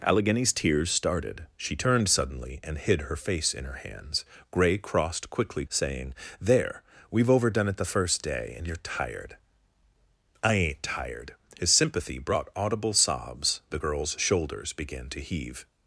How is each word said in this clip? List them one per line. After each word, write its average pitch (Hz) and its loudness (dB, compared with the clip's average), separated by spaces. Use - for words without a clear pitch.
Allegheny's 107 4
tears 76 2
started, 76 -2
she - -6
turned 123 4
suddenly 65 0
and 78 -6
hid 87 4
her - -4
face - -2
in - -8
her 67 -10
hands. - -6
Gray 90 4
crossed 85 0
quickly - -2
saying: 65 -4
"There! 113 2
We've 117 4
overdone 113 4
it 95 0
the 101 -4
first 92 0
day, 60 -6
and 80 -8
you're 82 -4
tired." - -8
"I 110 4
ain't 82 0
tired." 60 -8
His - 0
sympathy - 2
brought 73 -2
audible 107 0
sobs; 62 0
the - -4
girl's 73 -2
shoulders 78 0
began 67 -8
to 71 -8
heave. 69 -6